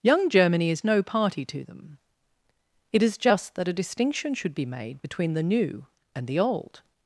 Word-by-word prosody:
Young 320 - +5
Germany 170 - +5
is 160 - -4
no 215 -2 +3
party 200 - -1
to 140 - -9
them. 150 -6 -20 0.9
It 220 0 +4
is 220 -2 +1
just 220 -7 +3
that 180 -1 -4
a 180 - -1
distinction 245 - -2
should 185 - -5
be 145 - -3
made 125 +1 -11
between 165 +1 -4
the 160 0 -2
new 200 - -1 0.3
and 125 -3 -7
the 140 +7 -3
old. 245 +7 -2
185 Hz, 185 wpm, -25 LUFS, 160-220 Hz, 0.9 s, Young